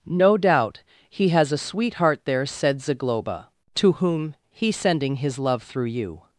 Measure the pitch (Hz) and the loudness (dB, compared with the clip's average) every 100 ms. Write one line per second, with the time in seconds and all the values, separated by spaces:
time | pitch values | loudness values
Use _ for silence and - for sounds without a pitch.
0 | - 180 190 208 185 147 110 - _ _ | -6 2 4 4 4 4 2 -6 _ _
1 | _ - 190 165 147 147 - 185 233 - | _ -2 2 4 2 0 -4 -4 -4 2
2 | 165 143 - 131 139 - 147 139 135 143 | 0 0 -2 -2 -2 -2 -2 -2 -4 -4
3 | 127 113 101 87 - _ _ - 196 - | -2 -4 -4 -10 -12 _ _ 2 2 2
4 | 180 160 156 - _ _ 226 - 190 160 | -2 -2 -6 -12 _ _ -4 0 0 0
5 | 135 135 143 127 135 123 - 135 120 120 | -2 -2 -4 -2 -2 -2 -4 -6 -4 -4
6 | 98 80 _ | -6 -10 _